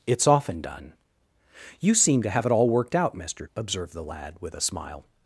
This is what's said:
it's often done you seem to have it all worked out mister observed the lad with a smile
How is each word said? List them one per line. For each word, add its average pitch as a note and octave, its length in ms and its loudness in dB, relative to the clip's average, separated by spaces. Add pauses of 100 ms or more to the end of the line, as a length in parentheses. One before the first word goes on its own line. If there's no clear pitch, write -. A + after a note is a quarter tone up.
it's - 180 0
often C#3 360 4
done C#2 320 -14 (840)
you G3+ 140 2
seem C#3+ 300 4
to G#2+ 80 -4
have A2+ 160 0
it A#2 40 2
all A#2 160 6
worked A#2+ 280 2
out E3+ 180 0
mister E2+ 420 -12
observed G2 380 -8
the E2 100 -10
lad D2+ 380 -12
with F2 140 -10
a - 60 -10
smile D2 440 -8 (200)